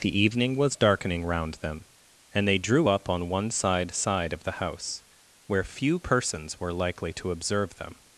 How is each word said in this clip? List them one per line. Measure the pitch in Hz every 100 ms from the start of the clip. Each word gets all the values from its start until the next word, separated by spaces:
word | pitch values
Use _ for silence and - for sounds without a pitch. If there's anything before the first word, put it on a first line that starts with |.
The | 101 98
evening | 104 120 123
was | 131 143
darkening | - 107 98 95 85
round | 85 85 80
them, | 78 80 78 - _ _ _ _
and | 101 101
they | 98
drew | 95 135 139
up | 98 -
on | 90 87
one | 95 107
side | - 98 92 87
side | - 110 95 82
of | 82
the | - -
house, | 90 - - - - _ _ _ -
where | 98
few | 92 - 131 175
persons | - 123 - 82 78 -
were | 87
likely | 87 90 - 87
to | - 92
observe | 85 - 101 95
them. | - - - _